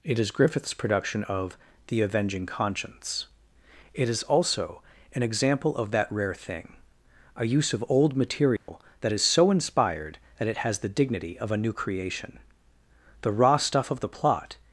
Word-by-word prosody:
It 125 -6 -1
is 110 -3 +1
Griffith's - - +2
production 105 -1 -1
of 95 -3 -5 0.3
The 115 -2 +1
Avenging 100 -3 -1
Conscience. 100 -1 -4 0.7
It 125 - -1
is 115 -2 0
also - - +1 0.3
an 125 - -2
example 135 +7 +1
of 115 -3 -4
that 105 -2 +2
rare 100 -3 -2
thing, - - -11 0.6
a 115 - -3
use 145 +6 +2
of - - -2
old 140 +2 +4
material 130 -2 0 0.2
that 110 - -1
is 105 -1 0
so 170 +3 +7
inspired 85 - +1 0.2
that 110 - -2
it 110 - -2
has 105 -3 -1
the 105 - -4
dignity 110 -6 -2
of 110 0 -5
a - - +1
new 110 +1 -1
creation. 95 -3 -6 0.8
The - - +1
raw 125 +7 +6
stuff 140 -1 +1
of 135 - -6
the - - -4
plot - - -1
110 Hz, 165 wpm, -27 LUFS, 100-135 Hz, 0.8 s, so